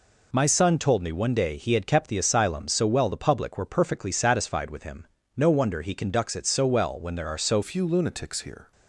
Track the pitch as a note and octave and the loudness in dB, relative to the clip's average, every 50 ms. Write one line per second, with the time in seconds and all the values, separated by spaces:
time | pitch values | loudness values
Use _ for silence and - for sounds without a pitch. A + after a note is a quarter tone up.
0 | _ _ _ _ _ _ - B2+ C#3 D3+ - - F#3 F3 E3+ D3+ - C#3+ B2 G2 | _ _ _ _ _ _ 0 0 2 2 4 4 4 4 4 4 4 4 4 4
1 | F2 E2 D#2+ E2+ A2 B2 B2 A2 F#2 D#2 D2 D2 - A#2 A#2 A2 G2 - D3 D#3 | 2 -2 -2 -2 -2 0 2 2 0 0 -2 -6 -2 0 0 0 2 2 0 0
2 | - - G#2+ F#2+ F2 - - A#2+ G#2+ F#2 D#2 C#2+ C#2+ D#2 - - A#2+ G#2+ A2 C#3 | 0 0 -4 -2 -2 2 2 2 2 2 0 -4 -6 -4 -2 0 2 2 2 2
3 | B2+ G2+ F2+ - - D#3 C#3 A2 B1 B1 - - F#2 _ - - F3+ - D#3+ - | 2 0 -2 0 0 0 2 2 -2 -6 -6 -8 -10 _ 0 0 2 2 0 -6
4 | - G2 F2+ - - A#2+ B2 A2 - - - D#2 D2 C#2+ D2+ C#2+ - D2+ D2+ F2 | -4 -4 -4 0 2 2 2 2 0 -2 -4 -4 -4 -6 -10 -12 -12 -12 -14 -14
5 | - _ _ _ _ _ _ A#2 C#3+ E3+ D#3 C#3 C3 G#2+ E2+ D#2 D2+ G2 F2+ - | -18 _ _ _ _ _ _ 2 2 4 4 4 2 0 -2 -4 -6 -6 -6 -4
6 | A2 G2 F2+ A#2 A2 - - E2+ - - - - C3+ C3 B2 A#2 F#2+ C#2 C2 D#2+ | -4 -2 -2 -2 -2 -2 -8 -6 -4 -2 0 0 2 2 2 2 2 0 -4 -8
7 | E2 F2 F2 E2+ D#2+ D#2 D#2 F2 - - A2+ G#2 G2+ - - F3+ F#3 E3 E3 F3+ | -8 -6 -6 -6 -6 -6 -6 -4 -2 0 0 0 0 -2 -4 -4 -2 0 0 0
8 | E3+ A2+ - - - - - - - C#2+ - - - _ _ _ _ | 0 -2 -4 -6 -12 -8 -10 -10 -10 -10 -16 -16 -20 _ _ _ _